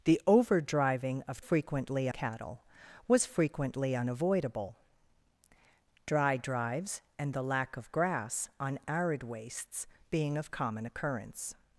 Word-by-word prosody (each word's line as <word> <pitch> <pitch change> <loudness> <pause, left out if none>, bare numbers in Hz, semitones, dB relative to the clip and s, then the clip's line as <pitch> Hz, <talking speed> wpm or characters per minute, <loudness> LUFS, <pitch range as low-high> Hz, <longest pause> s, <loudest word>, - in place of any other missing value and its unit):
The 160 0 +7
overdriving 145 - +5
of 135 -2 -9
frequently 135 -5 0
cattle 115 0 -5 0.5
was 250 0 +7
frequently 135 -5 0
unavoidable, 125 - 0 1.3
dry 140 -3 +4
drives 125 +8 -3 0.2
and 145 -2 -3
the 135 - -2
lack 130 0 -1
of 120 -4 -11
grass 165 - 0
on 135 0 -3
arid 155 -3 0
wastes 115 0 -7 0.2
being 150 -3 +1
of 155 - -6
common 110 0 -3
occurrence. 120 - -5
135 Hz, 110 wpm, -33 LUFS, 125-155 Hz, 1.3 s, The